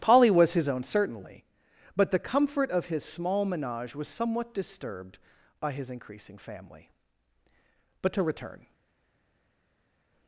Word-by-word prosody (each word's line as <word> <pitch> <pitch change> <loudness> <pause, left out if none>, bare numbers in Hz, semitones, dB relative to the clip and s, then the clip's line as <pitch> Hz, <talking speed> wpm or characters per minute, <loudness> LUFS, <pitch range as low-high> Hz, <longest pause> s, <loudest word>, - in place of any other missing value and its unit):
Polly 240 0 +9
was 170 -2 +7
his 165 -5 +2
own 130 -2 -1
certainly; 125 - -3 0.5
but 200 +1 +4
the 185 - +2
comfort 280 - +1
of 180 -1 0
his 160 -3 -4
small 185 +4 -1
menage 125 -10 -4
was 150 +1 -7
somewhat 235 0 -3
disturbed 105 - -8 0.4
by 150 - -2
his 135 -2 -8
increasing 105 -4 -13
family. 90 - -16 1.1
But 190 - 0
to 190 - +1
return. 155 -3 -6
170 Hz, 130 wpm, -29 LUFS, 125-205 Hz, 1.1 s, Polly